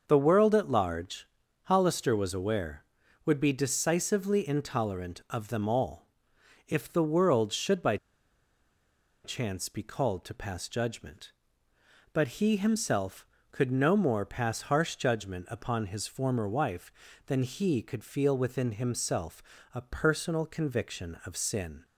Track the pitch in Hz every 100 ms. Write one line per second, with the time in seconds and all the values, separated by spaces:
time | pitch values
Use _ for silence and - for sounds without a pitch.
0 | - 147 143 190 214 214 151 117 90 82
1 | 90 - - _ _ _ - 190 180 -
2 | 143 107 95 92 95 110 80 73 _ _
3 | _ _ - 147 147 131 135 - - 170
4 | - 208 190 202 147 147 - 123 110 90
5 | 90 90 _ 120 104 113 104 123 98 -
6 | _ _ _ _ _ _ _ 160 - 175
7 | 156 160 185 123 107 - - 190 135 104
8 | _ _ _ _ _ _ _ _ _ _
9 | _ _ - - 113 92 - - - -
10 | 131 92 - - 101 95 - 120 117 107
11 | - 80 - _ _ _ _ _ _ _
12 | _ 160 143 - 214 208 214 214 - 107
13 | 95 - - _ _ - 135 131 143 208
14 | 160 107 101 - 117 110 - 147 165 -
15 | 135 113 98 90 90 113 - 113 104 104
16 | - - 131 123 104 120 143 87 - _
17 | - - - 135 127 - 196 127 - 110
18 | - 143 143 131 123 - 123 104 123 117
19 | - 120 85 - - - - 123 - -
20 | 156 151 - 160 160 - 151 123 - -
21 | 87 82 - - - 110 85 71 _